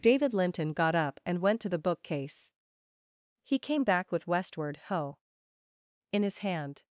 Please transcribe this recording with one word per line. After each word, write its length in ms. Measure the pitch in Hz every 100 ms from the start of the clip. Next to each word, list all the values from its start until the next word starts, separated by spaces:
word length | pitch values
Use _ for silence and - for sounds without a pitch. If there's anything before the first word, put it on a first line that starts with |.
David 320 | 226 262 285
Linton 400 | 208 180 180 156
got 220 | 156 165
up 240 | 165 147 - -
and 100 | 180
went 240 | 190 226
to 80 | 196
the 80 | 170
bookcase. 720 | 180 165 - 147 139 - - _ _ _ _ _ _ _ _ _
He 160 | - 269
came 240 | - 302
back 280 | 240 180 185
with 140 | 170
Westward 520 | - 175 185 - 147 143 -
Ho! 320 | 185 143 143 _ _ _ _ _ _ _ _ _
in 120 | 202
his 160 | 202 -
hand. 460 | 202 170 143 139 _ _